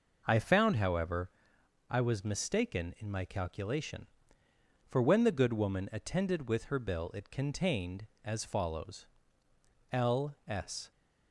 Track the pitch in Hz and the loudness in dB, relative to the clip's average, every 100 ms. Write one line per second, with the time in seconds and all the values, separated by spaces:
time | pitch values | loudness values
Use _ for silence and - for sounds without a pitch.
0 | _ _ - - - 190 226 123 95 85 | _ _ 2 2 6 4 6 4 2 2
1 | 85 87 90 _ _ _ _ _ _ 127 | 0 -2 -4 _ _ _ _ _ _ 0
2 | 120 110 104 101 - 202 233 92 82 - | 2 0 0 -4 0 0 0 -2 -4 -8
3 | 104 98 90 101 90 - 98 147 - - | -6 -4 -4 -4 -4 -4 -4 -4 -4 -10
4 | 104 _ _ _ _ _ _ _ _ 131 | -14 _ _ _ _ _ _ _ _ 2
5 | 120 208 233 143 123 113 101 95 98 107 | 6 6 6 4 2 4 2 0 -4 -6
6 | - 180 190 175 120 113 - 139 110 85 | -4 -2 0 -2 0 -2 0 -4 -2 -2
7 | 82 101 - - 143 135 185 120 87 92 | -4 -8 -8 -4 -4 0 0 0 -4 -8
8 | 107 _ 107 110 - 110 85 80 101 - | -12 _ -8 -6 -4 -2 -2 -4 -8 -14
9 | - _ _ _ _ _ _ _ _ 127 | -20 _ _ _ _ _ _ _ _ 0
10 | 120 123 147 - - 98 - - - _ | 2 2 -2 -8 -6 -6 -4 -10 -12 _
11 | _ _ _ | _ _ _